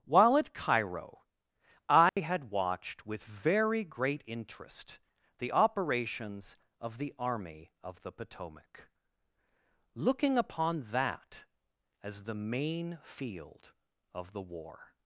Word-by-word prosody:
While 205 - +8
at 305 - +1
Cairo - - -1 0.6
I 175 +4 +8
had 160 - -3
watched 90 -2 -3
with 110 0 -8
very 215 - +1
great 140 - -3
interest 115 -1 -12 0.4
the 125 - -5
operations 120 - 0 0.2
of 115 0 -9
the 145 +1 -6
Army 95 -11 -5
of - - -13
the - - -10
Potomac, 80 -4 -14 1.0
looking 265 +1 +2
upon 165 -7 -1
that 125 +4 -3 0.6
as 100 0 -9
the 110 +1 -7
main 155 +11 -4
field 110 -11 -12 0.4
of 90 +1 -10
the 100 -1 -8
war. 85 -4 -14
125 Hz, 110 wpm, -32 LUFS, 100-170 Hz, 1.0 s, While